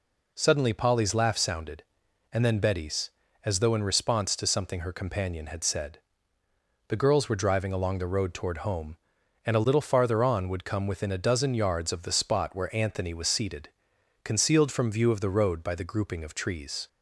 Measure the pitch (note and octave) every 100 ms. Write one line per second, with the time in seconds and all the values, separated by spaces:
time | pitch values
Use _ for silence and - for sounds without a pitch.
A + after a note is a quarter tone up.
0 | _ _ _ - - D3 B2+ G#2+ B2 B2
1 | G2+ A2 A2+ - - E2 D#2 D2+ _ _
2 | _ _ _ A#2 A#2+ G#2+ G#2+ F#2+ D#2 -
3 | - _ _ _ - F#2+ A#2 A2 G2+ -
4 | - A2+ F#2+ - G2+ - F#2+ F#2 E2+ -
5 | F#2 G#2 F#2+ E2 D#2 E2+ - E2+ D2 -
6 | _ _ _ _ _ _ _ _ _ G#2+
7 | C3+ D3 - G#2 G2+ F#2+ G2 F#2+ F#2 F#2+
8 | F2+ F#2+ F#2+ - F#2 E2 G#2+ F2 D2+ D#2
9 | _ _ _ _ - A2 A2+ C#3+ - C3
10 | A#2+ A2 B2+ A2 F#2 F#2 - G2+ G2 F#2+
11 | G2+ F#2+ A2+ B2 C#3 A#2+ G2+ E2+ D#2+ F2+
12 | F2 - - G#2 D#2+ F#2+ F#2 A2 G#2+ -
13 | F2 E2+ E2+ - G2+ D2 - _ _ _
14 | _ _ - A2 - D#3 D3 - A#2+ G#2+
15 | A#2 G#2+ G2+ G2+ G2+ E2+ F2 F2 E2+ G#2+
16 | G2+ F2 D#2 - - E2 C#2 - - _